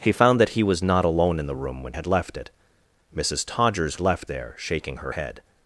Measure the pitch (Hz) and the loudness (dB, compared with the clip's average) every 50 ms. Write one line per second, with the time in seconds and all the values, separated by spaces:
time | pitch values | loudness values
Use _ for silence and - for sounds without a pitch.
0 | - 110 104 - 120 123 123 120 110 - - 113 107 98 92 85 92 92 92 90 | 4 2 4 6 6 6 6 6 4 4 4 0 2 2 2 2 2 4 4 4
1 | 87 85 82 82 85 87 85 80 73 71 69 65 67 67 64 65 65 64 65 82 | 4 2 2 4 2 2 2 0 -4 -4 -6 -6 -6 -8 -8 -8 -10 -10 -10 -8
2 | 80 87 92 90 85 - - - 60 - _ _ _ _ _ _ _ _ _ _ | -2 0 0 0 0 -2 -12 -14 -14 -14 _ _ _ _ _ _ _ _ _ _
3 | _ _ - 78 73 - 76 69 - - - - 117 117 101 90 80 76 - - | _ _ -8 -4 -4 -4 -4 -6 -8 -6 0 2 2 2 2 0 -4 -4 -4 0
4 | 90 95 87 - - - 69 65 60 58 - - - - 85 78 - - 67 67 | 0 0 0 0 -4 -10 -10 -10 -10 -12 -14 -14 -6 -4 -4 -4 -4 -8 -12 -10
5 | 76 67 - 80 76 58 - - _ _ _ _ _ | -10 -8 -6 -6 -8 -8 -10 -14 _ _ _ _ _